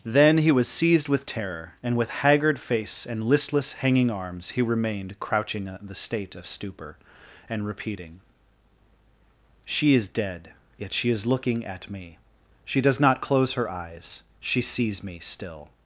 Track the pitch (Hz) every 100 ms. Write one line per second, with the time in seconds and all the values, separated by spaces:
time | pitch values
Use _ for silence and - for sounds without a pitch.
0 | 117 127 151 160 156 131 120 - 170 165
1 | 147 139 - 120 98 82 85 - 120 120
2 | 113 - 143 147 151 139 - 117 104 -
3 | 127 113 110 143 - 147 - - 135 131
4 | 123 101 90 90 - - 117 113 113 101
5 | 95 95 - 110 107 107 98 92 101 98
6 | - 113 95 90 - - 101 90 76 -
7 | - - - - - 110 104 104 110 98
8 | 85 87 _ _ _ _ _ _ _ _
9 | _ _ _ _ _ _ - - 151 131
10 | 98 - 101 85 82 - _ - 98 -
11 | 123 113 113 127 127 117 98 92 - 98
12 | 87 - _ _ _ _ - 131 131 120
13 | 139 127 - 135 131 - 110 90 85 85
14 | - - _ _ - 123 120 - 117 98
15 | 98 85 - - 92 78 78 _